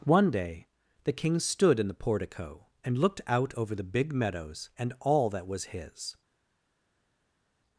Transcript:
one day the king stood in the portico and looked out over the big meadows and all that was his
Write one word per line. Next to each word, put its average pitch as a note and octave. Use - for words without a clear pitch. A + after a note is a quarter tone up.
one F3+
day F2
the D3
king E3
stood D#3+
in G#2
the G2
portico F#2
and B2
looked F#3
out B2+
over A2
the G2
big B2
meadows F2+
and A#2+
all C#3
that G2
was F#2+
his -